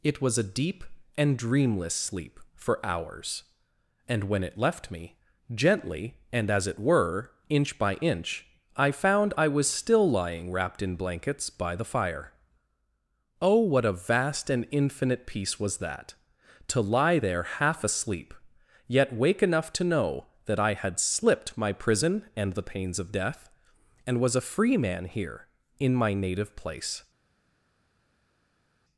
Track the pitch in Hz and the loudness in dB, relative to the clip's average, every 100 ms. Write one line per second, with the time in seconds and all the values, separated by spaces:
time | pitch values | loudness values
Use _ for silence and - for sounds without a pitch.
0 | 151 143 131 117 101 127 160 - - - | -2 0 0 0 -2 -2 -4 -4 -12 -14
1 | - - 147 127 117 135 131 101 82 - | -10 0 2 2 2 4 4 2 -2 -4
2 | - 95 71 - - - - 113 101 85 | -4 -6 -8 -16 -20 -8 -2 -2 0 -4
3 | 80 - - - - _ _ _ _ _ | -4 -10 -10 -10 -12 _ _ _ _ _
4 | - 117 101 101 90 - 131 165 - 82 | -4 -2 0 0 0 0 0 0 -12 -12
5 | 82 _ _ _ - 113 151 202 95 78 | -12 _ _ _ -12 2 4 2 -2 -6
6 | 113 - _ 120 104 101 95 - 113 170 | -8 -12 _ -2 2 0 0 -2 2 4
7 | 85 92 123 _ _ 147 143 - 101 95 | 2 -2 -8 _ _ 0 0 0 -2 0
8 | 165 90 82 - - _ _ - 139 143 | -2 -2 -6 -10 -12 _ _ 0 0 2
9 | 190 202 208 - 156 147 139 - - 226 | 2 4 2 2 2 2 0 -2 4 4
10 | 190 104 87 85 87 90 90 - 95 87 | 6 4 0 -4 -4 -2 -2 -2 -4 -2
11 | 92 87 - 143 - - 87 90 117 - | -4 -2 -4 -6 -8 -4 -4 -4 -4 -2
12 | 90 71 - _ _ _ _ _ _ _ | -2 -4 -12 _ _ _ _ _ _ _
13 | _ _ _ _ 180 220 214 131 113 90 | _ _ _ _ 4 6 6 4 2 0
14 | - 120 139 143 - 127 113 143 139 - | 0 0 2 -4 0 0 0 2 0 0
15 | 131 123 - 107 95 - 101 - 85 69 | -2 -2 -4 -6 -6 -4 -4 -4 -6 -8
16 | - - _ _ _ - - 127 101 120 | -14 -20 _ _ _ -20 -4 -2 2 2
17 | 156 170 104 87 87 - 147 160 104 - | 4 2 2 -2 -4 0 0 0 -2 -2
18 | - 87 - - - _ _ _ - 127 | -4 -6 -8 -20 -20 _ _ _ 0 2
19 | 135 113 143 185 190 160 - - 175 160 | 2 2 2 4 2 2 -2 -2 0 2
20 | 92 64 - _ - 104 107 101 95 85 | 0 -2 -10 _ -4 0 0 0 -4 -2
21 | - - 226 - - - 107 98 - 107 | -2 2 2 2 -2 -4 -2 0 2 2
22 | 165 208 - - 98 90 - 98 92 87 | 2 -2 -6 -4 -4 -4 -6 -6 -6 -6
23 | 92 101 98 - - - _ _ _ _ | -6 -4 -4 -6 -18 -20 _ _ _ _
24 | - 123 127 123 - - 233 247 107 87 | -4 0 2 0 -2 0 2 2 0 -2
25 | 90 110 82 55 - _ _ _ 131 127 | -6 -6 -6 -8 -18 _ _ _ 0 2
26 | 110 98 92 92 104 - 80 69 - - | 2 2 0 -2 -4 -8 -10 -8 -10 -10
27 | _ _ _ _ _ _ _ _ _ _ | _ _ _ _ _ _ _ _ _ _
28 | _ _ _ _ _ _ _ _ _ | _ _ _ _ _ _ _ _ _